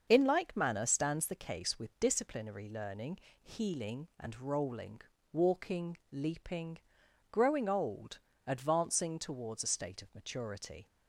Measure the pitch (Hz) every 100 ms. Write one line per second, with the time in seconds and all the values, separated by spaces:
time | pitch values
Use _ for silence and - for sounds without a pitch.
0 | _ 240 269 311 - - 139 104 120 -
1 | 143 147 - 185 - 90 87 - - _
2 | 247 - - 123 107 104 104 110 104 101
3 | 127 190 - _ - - 214 156 104 123
4 | 160 _ 120 113 131 143 139 117 98 107
5 | - _ _ 151 180 180 - 180 170 170
6 | _ 139 156 165 - 175 165 160 _ _
7 | _ _ _ 208 254 302 202 196 139 101
8 | 107 - _ _ - 131 139 165 165 -
9 | 170 160 - 131 113 110 - - 90 95
10 | 98 - - 131 113 101 - 80 - _